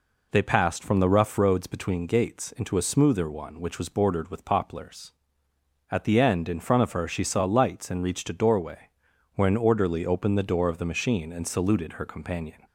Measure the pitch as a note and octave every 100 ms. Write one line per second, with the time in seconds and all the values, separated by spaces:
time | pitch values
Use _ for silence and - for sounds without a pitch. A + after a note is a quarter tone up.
0 | _ _ _ G#2 - A2+ F2 - - G2+
1 | F#2 G2+ A2 - G2+ F#2 - - - F2+
2 | F2 A#2 G#2+ - - - G#2+ F#2+ - -
3 | D3 G#2 D#2+ D2+ C#2+ D#2 E2+ - F2+ -
4 | G2+ E2+ D#2+ F#2+ - G2 - - - -
5 | - _ _ _ _ _ _ _ _ G2+
6 | - G#2+ C3+ F2 E2 E2 - B2 A2 F2+
7 | E2 - F#2 G#2 F#2+ A#2 A#2 F2 - F2+
8 | F2+ F2 - E2+ A2 G#2+ D#2 D#2 - _
9 | _ _ _ - G2 G#2 A2+ A2+ F#2 E2
10 | F2+ F2+ G#2 G2+ G2 E2+ F2 E2 E2+ E2
11 | - G#2+ D#2+ F2 F2 - F2+ G#2+ - -
12 | D#2 - D#2 F2 D#2 - _